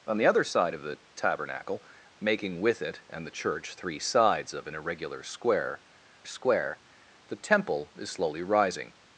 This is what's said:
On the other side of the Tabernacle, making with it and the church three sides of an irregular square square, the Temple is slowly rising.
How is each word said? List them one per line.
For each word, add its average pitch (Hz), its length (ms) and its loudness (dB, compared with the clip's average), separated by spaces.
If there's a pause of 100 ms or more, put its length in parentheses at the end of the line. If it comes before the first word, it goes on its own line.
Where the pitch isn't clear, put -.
On 107 100 0
the 113 80 2
other 190 180 6
side 90 300 2
of 76 80 -10
the 73 160 -6 (180)
Tabernacle, 73 680 -2 (360)
making 101 400 -2
with 113 220 2
it 80 280 -6
and 82 160 -10
the 78 60 -10
church 82 440 -4
three 80 240 -6
sides 92 540 4
of 71 140 -8
an 76 80 -10
irregular 78 480 -6
square 76 600 0 (420)
square, 82 560 0 (480)
the 113 80 -6
Temple 78 600 0
is 98 140 -10
slowly 80 320 -2
rising. 90 520 2 (240)